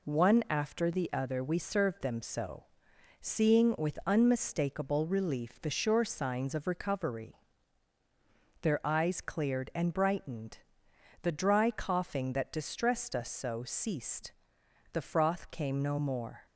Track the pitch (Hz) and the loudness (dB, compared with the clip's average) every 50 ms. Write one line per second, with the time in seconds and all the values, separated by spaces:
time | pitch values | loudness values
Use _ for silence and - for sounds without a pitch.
0 | _ 151 147 151 175 196 220 233 - - 156 147 151 - - - 170 170 165 185 | _ 0 2 4 6 6 6 6 4 2 -2 -2 -2 -4 -2 0 0 0 2 0
1 | 180 - - 131 135 123 131 127 131 139 160 175 - - - 208 202 196 180 - | -2 -2 -2 -2 -2 -2 -2 -2 0 0 -2 -2 -2 0 0 2 2 2 0 -2
2 | - 127 117 113 - - - 117 107 87 - - - _ _ _ _ _ _ _ | -4 -2 -2 -4 -6 -6 -6 -4 -4 -4 -8 -12 -14 _ _ _ _ _ _ _
3 | - - - _ - - - - 220 220 226 226 233 233 220 - 156 151 - - | -20 -20 -20 _ -10 -8 0 4 6 8 8 8 6 4 2 2 -2 -2 -2 -2
4 | - 185 196 220 240 240 247 - - - - - 147 139 _ - 139 135 147 147 | 0 2 4 6 6 4 4 0 -2 -4 0 0 0 0 _ -6 -4 0 0 0
5 | 160 165 190 196 190 170 139 123 120 110 - - - 151 - - - 220 214 226 | 2 2 0 0 0 0 -2 -2 -4 -8 -12 -6 -6 -4 -4 -2 0 2 2 2
6 | 233 - - - 143 131 123 123 131 135 139 156 147 180 175 - - 202 196 196 | 2 0 -4 -4 -4 -2 -2 -2 -2 -2 -4 -2 -2 -2 -4 -2 -2 -4 -2 -2
7 | - 139 117 113 110 101 - _ _ _ _ _ _ _ _ _ _ _ _ _ | -2 -4 -4 -4 -10 -12 -16 _ _ _ _ _ _ _ _ _ _ _ _ _
8 | _ _ _ _ _ _ _ _ _ _ _ _ - 160 147 - - 151 156 156 | _ _ _ _ _ _ _ _ _ _ _ _ 0 0 0 0 0 0 0 2
9 | 165 180 185 - - - - 170 151 139 131 131 131 - _ 170 170 175 160 190 | 0 0 -2 -4 -8 -8 -4 -2 -2 0 0 -2 -4 -4 _ -2 -2 0 2 2
10 | 190 196 202 190 - 143 120 110 110 110 - - _ _ _ _ _ _ _ _ | 2 2 2 -2 -4 -8 -10 -8 -10 -12 -14 -18 _ _ _ _ _ _ _ _
11 | _ - - - - 175 156 147 185 196 202 208 220 233 - - - - 180 180 | _ -20 -20 -4 -4 -4 -2 0 2 4 4 4 4 2 0 -2 -2 0 0 0
12 | 180 - - 139 131 131 127 135 - _ - 156 151 - - - - 240 247 233 | 0 0 -2 -2 -2 0 0 -2 -2 _ -4 -6 -6 -6 -6 0 0 0 0 0
13 | - - - 123 117 - - - - 123 117 113 127 - - - - 226 190 127 | -4 -4 -4 -4 -4 -6 -10 -6 -4 -4 -4 -4 -6 -6 -8 -6 -4 -4 -4 -6
14 | - - - - - - _ _ _ _ _ _ _ _ _ _ _ - - 160 | -6 -10 -12 -12 -12 -16 _ _ _ _ _ _ _ _ _ _ _ -6 -6 -6
15 | - - - 165 156 160 175 170 - - - - 151 135 135 139 139 143 147 147 | -6 0 2 4 4 4 2 -2 -10 -12 -6 -4 -2 -2 0 0 0 0 0 0
16 | 147 139 131 123 117 117 117 - - _ _ | 0 -2 -2 -2 -4 -6 -10 -14 -20 _ _